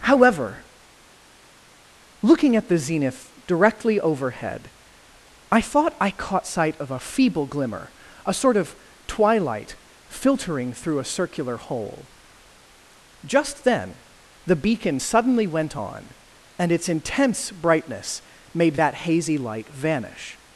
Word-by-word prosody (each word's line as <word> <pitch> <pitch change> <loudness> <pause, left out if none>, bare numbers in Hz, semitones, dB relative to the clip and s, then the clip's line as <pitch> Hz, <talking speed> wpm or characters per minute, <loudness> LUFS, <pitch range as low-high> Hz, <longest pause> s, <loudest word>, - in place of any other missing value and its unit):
However, 250 -1 +5 1.6
looking 300 -6 +7
at 215 -2 +1
the 175 -2 +4
zenith 150 -5 -3 0.2
directly 215 +4 +3
overhead, 140 -6 -4 0.8
I 230 - +6
thought 305 +6 +2
I 200 - +2
caught 190 -1 -3
sight 160 -3 0
of 145 -2 -9
a 130 - -5
feeble 200 - +1
glimmer, 135 -6 -6 0.3
a 195 - 0
sort 255 -2 +3
of 185 - -2 0.3
twilight 220 0 +1 0.3
filtering 165 - -1
through 150 +4 -3
a 130 - -6
circular 155 -9 -4
hole. 115 - -9 1.1
Just 285 +2 0
then 250 -2 +1 0.5
the 185 -2 +3
beacon 205 - 0
suddenly 230 - +3
went 160 -2 -3
on, - - -10 0.5
and 175 -1 +1
its 170 +1 0
intense 225 - 0
brightness 165 -5 -1 0.3
made 165 -3 +2
that 150 -1 +2
hazy 165 -3 0
light 110 -4 -8
vanish. 150 -3 -5
170 Hz, 120 wpm, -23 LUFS, 150-230 Hz, 1.6 s, looking